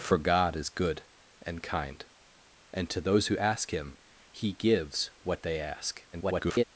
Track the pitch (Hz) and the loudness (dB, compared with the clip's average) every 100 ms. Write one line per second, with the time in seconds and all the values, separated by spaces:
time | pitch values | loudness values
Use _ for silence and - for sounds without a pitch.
0 | - 90 80 87 90 78 71 - 90 78 | 4 2 4 4 4 0 -6 -2 0 -2
1 | - - - - - 82 - 87 69 71 | -10 -20 -20 -14 -10 -8 -4 -4 -4 -10
2 | - - - - - - - 92 85 92 | -18 -20 -20 -20 -20 -20 -8 -6 -4 -2
3 | 85 104 - 98 104 110 - 82 71 65 | 4 4 4 2 0 0 -4 -4 -6 -14
4 | - - - - 110 90 110 104 76 - | -20 -20 -20 -4 -4 0 4 4 2 -6
5 | - - 90 85 85 80 73 - - - | -6 -6 -4 -2 -2 -4 -4 -6 -8 -10
6 | - 85 95 90 90 120 120 | -12 -4 0 0 2 2 0